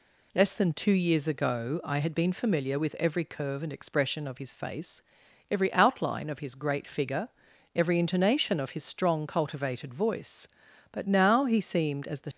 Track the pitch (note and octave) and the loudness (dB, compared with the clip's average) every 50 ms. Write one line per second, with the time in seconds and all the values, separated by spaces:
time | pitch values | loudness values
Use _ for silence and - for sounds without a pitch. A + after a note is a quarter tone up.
0 | _ _ _ _ _ _ _ E3+ G3+ - - - G3+ E3+ D3+ - - G#3 G3 F#3 | _ _ _ _ _ _ _ 2 2 2 4 2 2 2 2 2 2 2 2 4
1 | F3 E3+ E3 D#3 C#3 D#3 C#3+ - D3 C3 B2 A#2 A#2 A#2+ D3 F3 - A3 C#3+ D3 | 4 2 2 2 2 -2 -2 0 0 0 0 -2 -2 -4 -4 -4 -4 -2 -2 -2
2 | C#3+ E3 D3+ E3+ E3 F3+ F3+ - - A3+ F#3+ D3 C3+ C3 C3+ C#3+ D#3 D3+ - - | -2 0 0 2 2 2 0 0 0 0 2 0 0 -2 -2 0 -2 -2 -2 0
3 | - E3 D3+ F3 D#3+ _ - - D3 C#3 C#3 C#3 D#3+ D#3 C3+ - - - - D3+ | -2 0 0 -2 -6 _ -6 -6 -4 -4 -4 -4 -6 -8 -8 -10 -12 -2 0 0
4 | C3+ - - D#3 D3 C3+ B2+ - C#3 - - - - F2 F#2 A#2+ F3 - - - | 2 2 -2 -4 -6 -8 -8 -8 -10 -10 -8 -8 -8 -6 -6 -8 -8 -10 -14 -16
5 | _ _ _ - - - - _ _ _ - F#3 F#3+ F#3 - E3+ G3 B3 - - | _ _ _ -20 -20 -20 -20 _ _ _ 0 0 0 2 6 6 6 6 6 2
6 | E3+ C3+ A2+ A2+ - D#3 D3 - D3+ C3 B2 C3 C#3 D3 C#3+ C#3+ - - - - | -2 -2 -2 -4 -4 -6 -6 -6 -8 -10 -8 -6 -2 -2 -2 -2 -4 -6 -4 -4
7 | C#3 B2 C3+ D#3 G#3+ - _ _ _ _ _ _ _ _ _ E3 E3 E3+ F3 E3+ | -2 0 -2 -4 -4 -6 _ _ _ _ _ _ _ _ _ 0 2 2 2 2
8 | E3+ E3 F#3+ F3+ F#3 G3+ C4 D4 - - G3 D3+ C3+ - - D3+ - - - - | 2 2 2 2 4 4 4 2 0 0 0 -2 -2 -4 -6 -8 -8 -6 -4 0
9 | F#3+ F3 E3 D#3 D#3 D3 - F3 D#3 - - C3+ C#3+ C3+ B2+ - - C3 A#2+ C#3+ | 2 2 2 0 -2 -2 0 0 0 0 -2 -6 -4 -4 -4 -6 -10 -12 -4 -2
10 | G#3 A3+ G3 - - - - - - - _ _ _ - - - _ _ - G#3+ | -2 -2 -2 -4 -8 -10 -10 -12 -12 -14 _ _ _ -20 -20 -20 _ _ -10 -6
11 | F#3+ G3 G3 F#3+ F#3+ G3 A3+ B3+ C#4+ B3 A3+ G#3+ F3+ - - F3 D#3+ D3+ C#3+ C#3+ | -2 2 4 6 6 6 6 4 4 2 2 2 0 0 0 0 0 0 -2 -4
12 | C#3+ - D3+ - _ D3 - | -4 -6 -8 -8 _ -10 -10